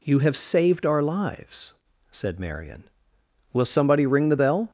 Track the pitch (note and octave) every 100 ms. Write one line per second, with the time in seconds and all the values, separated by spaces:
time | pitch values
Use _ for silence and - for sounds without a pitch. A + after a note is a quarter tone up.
0 | - C#3 D3+ C3 - F3 F3 F3 D#3 D3+
1 | D3 F#3 F#3 - - - - _ _ _
2 | _ - G2+ F2+ F2 D2+ D2+ A1 - _
3 | _ _ _ _ _ B2 B2 - C#3+ D3
4 | C3+ C#3 D3+ C#3+ C#3 F3 A3+